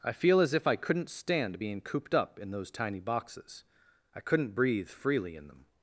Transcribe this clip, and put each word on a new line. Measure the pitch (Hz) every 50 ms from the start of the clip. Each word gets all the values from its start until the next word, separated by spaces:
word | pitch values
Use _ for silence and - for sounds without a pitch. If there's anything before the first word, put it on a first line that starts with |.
| -
I | 120 110
feel | - - 180 185 185
as | 175 135 139
if | 156 -
I | 151 120
couldn't | - - - 165 175 165 -
stand | - - - - 180 160 123 98 87 90
being | 110 107 104 98
cooped | - - - 147 - - -
up | 147 98 - - -
in | 104 98
those | 101 101 95 -
tiny | - - 117 104 101 92
boxes. | 92 113 117 117 - - - - - - - - _ _ _ _ _ _ _ _ _ _ _
I | 101
couldn't | - - 165 160 147 113 98
breathe | 117 127 131 117 101 90 -
freely | - - - 135 143 127 92 87 80
in | 78 73 73
them." | 67 67 67 _ _ _